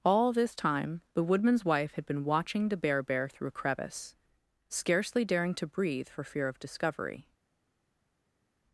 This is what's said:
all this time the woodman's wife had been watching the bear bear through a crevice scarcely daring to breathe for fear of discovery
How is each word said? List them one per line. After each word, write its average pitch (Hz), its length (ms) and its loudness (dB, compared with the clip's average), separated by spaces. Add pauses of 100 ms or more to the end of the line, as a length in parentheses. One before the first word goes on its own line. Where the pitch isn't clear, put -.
all 226 300 6
this 233 220 0
time 151 480 -2 (100)
the 170 100 2
woodman's 208 400 4
wife 151 300 2
had 151 140 -8
been 143 180 -2
watching 170 440 0
the 202 80 -2
bear 143 260 0
bear 131 260 -2
through 135 200 -8
a - 80 -10
crevice - 580 -4 (520)
scarcely - 560 0
daring 180 300 0
to 170 140 -4
breathe 147 420 -4
for - 140 -10
fear 139 240 -4
of 131 100 -6
discovery - 680 -6 (1500)